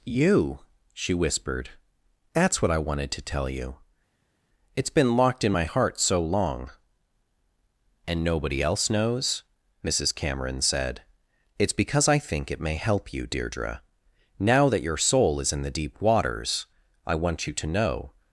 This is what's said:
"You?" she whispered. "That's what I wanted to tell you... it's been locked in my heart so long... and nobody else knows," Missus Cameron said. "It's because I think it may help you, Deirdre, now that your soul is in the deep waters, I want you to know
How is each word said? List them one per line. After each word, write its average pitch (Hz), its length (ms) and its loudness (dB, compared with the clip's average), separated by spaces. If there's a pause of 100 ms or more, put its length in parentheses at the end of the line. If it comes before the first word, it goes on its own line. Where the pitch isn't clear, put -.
"You?" 123 560 2 (340)
she - 180 -4
whispered. 71 560 -2 (600)
"That's 175 300 2
what 92 100 2
I 80 60 2
wanted 73 340 -2
to - 100 -8
tell 69 280 -4
you... 65 300 -8 (960)
it's - 160 -4
been 123 240 4
locked 127 280 4
in 104 80 4
my 87 140 2
heart 107 340 0
so - 220 2
long... 80 500 -2 (1400)
and 82 160 -2
nobody 71 380 0
else 80 300 0
knows," 113 540 0 (380)
Missus 73 300 -2
Cameron 65 480 -4
said. 65 400 -2 (580)
"It's 101 140 2
because - 380 2
I 147 80 4
think 71 320 -4
it 67 100 -6
may 78 160 -2
help 101 380 -2
you, 64 120 -4
Deirdre, 60 540 -6 (580)
now 127 300 4
that 107 140 2
your 78 160 -2
soul 87 420 4
is 67 100 0
in 71 120 -2
the 69 80 -2
deep 73 320 -6
waters, 69 640 0 (400)
I 85 80 0
want 80 320 -2
you 76 80 -8
to - 120 -6
know 80 460 -2 (200)